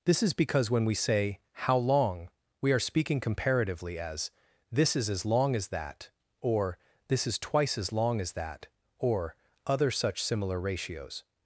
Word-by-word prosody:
This 175 +4 +5
is 200 -7 +3
because 140 -7 +2
when 115 -2 +3
we 110 -1 +1
say, 100 -1 +1
"How 130 0 +2
long?", 120 -10 +2 0.3
we 135 - +3
are 130 - +5
speaking 155 +4 +1
comparatively 105 -7 -1
as: 80 -2 -4 0.4
"This 155 +1 +4
is 115 -7 0
as 95 -4 -3
long 125 +4 +3
as 100 -5 -2
that," - - -8 0.3
or, 100 -7 0 0.3
"This 130 -2 +1
is 110 -5 +1
twice 150 -4 +1
as 100 -2 -3
long 115 +1 +1
as 90 -3 -3
that"; 80 -4 -8 0.3
or - - -1 0.3
other 135 0 +3
such - - 0
similar 95 -5 -1
ratios. 95 -1 -6
115 Hz, 170 wpm, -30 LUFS, 95-135 Hz, 0.4 s, This